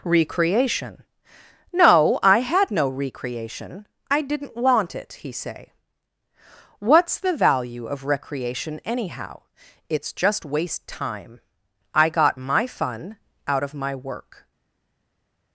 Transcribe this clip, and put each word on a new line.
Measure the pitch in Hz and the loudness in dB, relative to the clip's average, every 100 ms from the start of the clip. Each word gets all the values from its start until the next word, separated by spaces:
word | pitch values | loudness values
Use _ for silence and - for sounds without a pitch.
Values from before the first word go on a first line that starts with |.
"Recreation? | 175 170 160 - 165 202 262 - 120 - - _ _ - - _ _ | 2 2 2 0 2 2 0 -2 -6 -14 -20 _ _ -20 -20 _ _
No, | 349 339 170 156 240 | 4 8 8 6 4
I | 196 208 | 4 4
had | 247 349 403 | 4 0 2
no | 196 139 | 2 0
recreation; | 135 139 - 123 120 113 - 101 160 208 _ _ | 0 -6 -6 -8 -6 -8 -8 -10 -12 -16 _ _
I | 294 | -2
didn't | 277 285 269 226 | -2 -6 -6 0
want | 254 240 185 | 2 2 0
it," | 123 - - | -6 -12 -12
he | 143 | -10
say. | - 127 - - _ _ _ _ _ _ _ - - - _ | -8 -8 -10 -16 _ _ _ _ _ _ _ -20 -20 -20 _
"What's | 208 311 349 - | 6 6 6 -4
the | 370 294 | -2 2
value | 175 135 123 120 | 2 2 -2 -8
of | 117 135 | -6 -6
recreation, | 135 139 - 139 123 123 160 151 | -2 -2 -2 -6 -4 -6 -8 -8
anyhow? | - 247 190 123 104 - _ _ - _ _ | -6 -4 -6 -8 -12 -14 _ _ -20 _ _
It's | 151 - | -4 -4
just | - 190 208 | -2 -2 -2
waste | 147 147 175 - - | -4 -2 -2 -8 -12
time. | - 131 107 92 117 _ _ _ _ _ | -8 -6 -6 -10 -20 _ _ _ _ _
I | 151 160 | 2 4
got | 165 147 - | 4 2 2
my | 131 151 | -2 0
fun | 247 - 131 113 165 220 _ _ | 0 -4 -4 -4 -10 -14 _ _
out | - 139 | -2 -2
of | 139 | -2
my | 143 139 | -4 -6
work." | 135 135 120 _ - _ _ _ _ _ _ _ _ _ _ _ | -6 -8 -10 _ -20 _ _ _ _ _ _ _ _ _ _ _